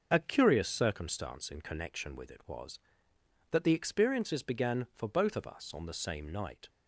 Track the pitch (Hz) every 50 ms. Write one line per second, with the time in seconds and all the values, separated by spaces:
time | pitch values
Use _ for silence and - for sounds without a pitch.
0 | _ _ 170 165 - - - - 269 214 143 107 90 - - - 127 110 - -
1 | 87 80 - - 85 64 64 67 - - 69 76 - - 78 78 82 78 - -
2 | - 73 67 64 64 - - - - - 71 60 64 69 - - _ _ _ _
3 | _ _ _ _ _ _ _ _ _ _ - 165 - 170 160 160 - - - -
4 | 214 254 269 247 220 - 160 135 - - 123 117 123 120 120 123 123 _ _ -
5 | - 107 - 175 202 214 - 104 - - - - - - - 76 85 82 82 -
6 | - - 80 76 76 76 85 101 101 76 62 _ - - _ _ _